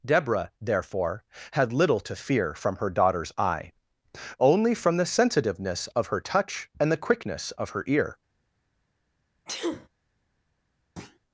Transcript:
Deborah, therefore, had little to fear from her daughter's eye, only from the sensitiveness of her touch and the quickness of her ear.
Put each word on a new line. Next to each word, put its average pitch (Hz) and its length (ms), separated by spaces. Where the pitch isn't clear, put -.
Deborah, 123 460
therefore, 95 600
had 123 220
little 139 260
to 98 160
fear 98 380
from 98 240
her 101 120
daughter's 90 460
eye, 82 340
only 202 340
from 170 220
the 180 80
sensitiveness 107 840
of 117 180
her 95 160
touch - 480
and 151 100
the 160 140
quickness 110 540
of 104 140
her 101 140
ear. 135 300